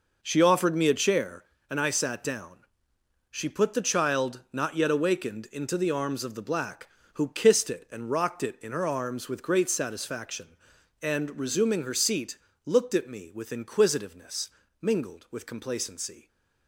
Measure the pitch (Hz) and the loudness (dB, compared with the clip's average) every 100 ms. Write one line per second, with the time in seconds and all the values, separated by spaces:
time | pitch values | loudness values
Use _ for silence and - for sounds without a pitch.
0 | _ _ - 160 175 180 180 165 160 135 | _ _ 0 6 6 6 4 4 4 4
1 | - 190 98 90 _ _ _ 143 147 - | 4 2 -2 -10 _ _ _ -2 0 0
2 | 139 117 143 123 85 92 _ _ _ _ | -2 -4 -6 -6 -10 -20 _ _ _ _
3 | _ _ _ - 151 - 214 247 - 175 | _ _ _ -8 -6 0 2 2 0 2
4 | 151 135 131 123 _ 127 156 160 156 147 | 2 2 0 -4 _ -4 -2 2 2 4
5 | 175 185 120 107 110 143 139 180 180 143 | 2 0 -2 -8 -12 -8 -4 -2 0 0
6 | 139 135 123 110 101 165 120 - - _ | -2 -4 -6 -8 -4 -2 -4 -10 -20 _
7 | _ - 147 - 220 208 - - - 117 | _ -4 -4 6 8 8 0 -8 -10 -10
8 | 117 147 175 - 120 - 110 139 175 135 | -4 0 -2 -2 -6 -6 -8 -4 -2 -2
9 | 123 123 - 127 - 185 180 - 127 107 | -4 -6 -6 -8 0 2 2 0 -2 -6
10 | - 123 113 - 98 _ _ _ _ _ | -8 -8 -8 -12 -14 _ _ _ _ _
11 | 156 147 147 143 131 170 226 196 127 123 | -2 -2 -2 -4 -2 2 2 2 -2 0
12 | - 196 113 - _ _ - 220 247 175 | 0 0 -4 -12 _ _ 2 2 4 -2
13 | 131 113 82 107 113 120 113 - 208 135 | -2 -12 -10 -10 -8 -8 -6 4 4 4
14 | 101 90 - - - _ _ _ 190 208 | -6 -14 -12 -10 -10 _ _ _ 0 0
15 | 107 82 - 117 - 117 127 120 - 87 | -2 -12 -12 -12 -10 -10 -6 -6 -6 -8
16 | - - _ _ _ _ | -12 -12 _ _ _ _